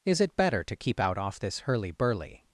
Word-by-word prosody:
Is 185 -2 +3
it 200 -6 +3
better 190 -2 +3
to - - -7
keep 125 -3 -3
out 95 +1 +2
off 100 0 -4
this 100 -3 -4
hurly 115 -10 -1
burly? 115 +5 -2
115 Hz, 235 wpm, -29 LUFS, -, -, Is